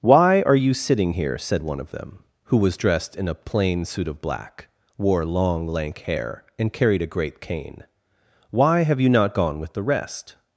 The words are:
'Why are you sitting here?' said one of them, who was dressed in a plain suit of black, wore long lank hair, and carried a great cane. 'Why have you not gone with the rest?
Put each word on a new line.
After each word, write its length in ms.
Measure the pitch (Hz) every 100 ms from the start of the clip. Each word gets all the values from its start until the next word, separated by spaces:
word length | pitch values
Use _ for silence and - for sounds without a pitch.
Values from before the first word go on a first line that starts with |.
'Why 400 | 107 147 180 196
are 140 | -
you 180 | 139 131
sitting 400 | 131 - 123 87
here?' 240 | 85 71 62
said 260 | - 85
one 180 | 78 69
of 120 | 69
them, 340 | - - - _ _ _
who 120 | 120
was 200 | 98 -
dressed 380 | 104 80 - -
in 120 | 92
a 60 |
plain 500 | 82 - 110 95 87
suit 240 | 82 - 80
of 140 | 73
black, 460 | 80 60 - - - _ _ -
wore 300 | 98 90 80
long 420 | 90 92 82 82
lank 300 | 80 76 -
hair, 440 | - 76 57 - _ -
and 140 | 113
carried 300 | - 120 98
a 40 | 82
great 360 | 90 76 -
cane. 420 | - 82 - - - _ _ _ _ _ _
'Why 340 | 107 147 170
have 160 | 156 135
you 100 | 131
not 240 | 120 101
gone 260 | - 85 73
with 140 | 80
the 80 | 107
rest? 560 | 107 139 - - - _ _